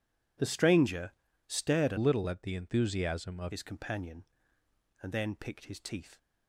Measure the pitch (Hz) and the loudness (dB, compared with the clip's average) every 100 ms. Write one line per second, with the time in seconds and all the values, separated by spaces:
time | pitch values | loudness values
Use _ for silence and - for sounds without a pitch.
0 | _ _ _ _ 139 - 156 175 120 90 | _ _ _ _ -4 4 6 8 6 0
1 | 90 _ _ _ _ - - 156 143 98 | -10 _ _ _ _ -4 0 2 2 2
2 | 127 127 90 92 95 92 90 117 113 95 | 2 2 0 -4 -6 -6 0 0 2 0
3 | 87 85 - 90 90 98 - 101 - 104 | -2 -2 -6 -6 -6 -8 -10 -10 -6 -6
4 | 87 82 - _ _ _ _ _ _ _ | -6 -10 -18 _ _ _ _ _ _ _
5 | 92 110 107 101 - - - 101 - 98 | -6 -2 -4 -4 -10 -12 -14 -12 -10 -10
6 | - - _ _ | -10 -20 _ _